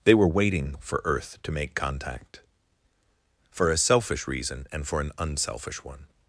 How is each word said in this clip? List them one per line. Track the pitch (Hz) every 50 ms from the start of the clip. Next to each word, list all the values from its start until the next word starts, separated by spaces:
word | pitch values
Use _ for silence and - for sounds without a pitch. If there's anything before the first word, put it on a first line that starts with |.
| _
They | 101 113
were | 110 101
waiting | 90 80 98 104 101 92 78 69 71 71 -
for | - - - - -
Earth | 82 71 62 - - - - -
to | -
make | 78 73 73 65 _
contact, | - - 69 69 67 - 69 62 60 - _ - - _ _ _ _ _ _ _ _ _ _ _ _ _ _ _ _ _ _ _ _ _ _
for | _ - 92 82
a | 80
selfish | 80 - - 123 123 113 - 69 65 -
reason | 67 67 65 62 - 65 67 67 -
and | - 76 71
for | - 82 76
an | 73 73 -
unselfish | - 85 80 73 69 - - 53 53 - - - - -
one. | 65 67 67 69 _ _ _ _